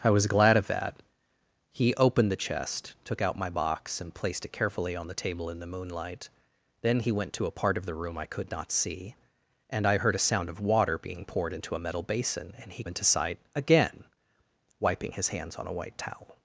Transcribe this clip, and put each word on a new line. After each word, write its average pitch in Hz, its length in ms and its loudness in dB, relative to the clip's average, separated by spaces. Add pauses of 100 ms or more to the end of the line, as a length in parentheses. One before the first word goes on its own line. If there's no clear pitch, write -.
I 113 60 6
was 104 160 6
glad 107 320 8
of 101 80 2
that. 98 300 -4 (760)
He 117 220 2
opened 120 380 4
the 95 140 -2
chest, - 500 -6 (100)
took - 160 -4
out 92 160 0
my 92 140 -4
box, 80 500 -2
and 85 140 -10
placed - 280 -4
it - 100 -12
carefully 90 420 -2
on 85 120 -6
the 90 60 -10
table 85 340 -4
in 85 120 -6
the 87 80 -10
moonlight. 87 640 -8 (520)
Then 120 200 2
he 117 120 0
went 101 220 -2
to 104 120 -2
a 82 60 -2
part 95 240 0
of 90 100 -4
the 85 80 -4
room 85 240 -6
I 78 60 -6
could - 260 -8
not 80 220 -6
see, 92 440 -4 (540)
and 107 160 0
I 104 120 6
heard 110 180 2
a - 80 0
sound 95 240 0
of 85 140 -8
water 101 360 4
being 87 280 -8
poured 85 260 -2
into 82 240 -6
a 82 40 -4
metal 85 220 -4
basin, 107 600 -4
and - 100 -14
he - 160 -10
into - 160 -6
sight 85 340 2 (160)
again, 147 500 4 (760)
wiping 92 320 0
his - 160 -4
hands 85 280 -6
on - 120 -8
a 87 60 -6
white - 240 -8
towel. - 300 -10 (160)